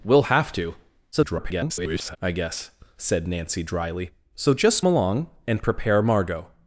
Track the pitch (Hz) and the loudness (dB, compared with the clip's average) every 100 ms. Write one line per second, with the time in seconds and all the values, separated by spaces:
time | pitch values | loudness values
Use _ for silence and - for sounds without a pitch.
0 | 101 143 - 131 151 - 85 - _ _ | 6 4 6 2 2 -4 -6 -8 _ _
1 | _ - 92 82 - 87 151 - 87 82 | _ 0 0 0 -2 -4 -4 -4 -4 -4
2 | - - 92 87 82 - - _ - - | -6 -6 -4 -4 -4 -8 -12 _ -20 -10
3 | - 92 85 87 80 - 82 87 85 87 | -2 -2 -2 -6 -4 -6 -4 -4 -4 -6
4 | 90 _ _ - - 135 214 - 185 170 | -8 _ _ -2 0 4 2 4 2 2
5 | 92 110 165 - - 110 - - 110 104 | 2 0 -4 -10 -4 -2 0 -2 2 2
6 | 113 107 92 82 87 _ | 4 2 0 -6 -10 _